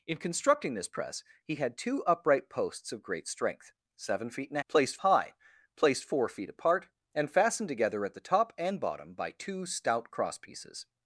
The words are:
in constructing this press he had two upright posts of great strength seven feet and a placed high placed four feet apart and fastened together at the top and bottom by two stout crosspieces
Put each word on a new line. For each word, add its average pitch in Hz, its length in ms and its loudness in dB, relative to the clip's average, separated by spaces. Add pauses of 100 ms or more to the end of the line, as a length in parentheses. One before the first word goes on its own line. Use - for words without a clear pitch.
in 160 120 -4
constructing 180 560 0
this 95 160 -4
press - 340 -8 (200)
he 156 120 -4
had 131 220 -2
two 262 280 -4
upright 156 440 4
posts - 420 -4
of 110 120 -10
great 85 240 -4
strength - 440 -4 (240)
seven 110 360 -4
feet - 180 -8
and 147 80 -6
a 143 100 -2
placed 139 320 4
high 170 340 4 (420)
placed 139 300 2
four 131 220 0
feet 98 220 -8
apart 175 400 0 (240)
and 147 180 -2
fastened 214 380 2
together 107 360 0
at 95 100 -6
the 98 60 -14
top 208 360 2
and 180 240 -4
bottom 76 320 -6
by 85 180 -4
two 185 340 -8
stout 120 460 -2
crosspieces - 760 -8 (180)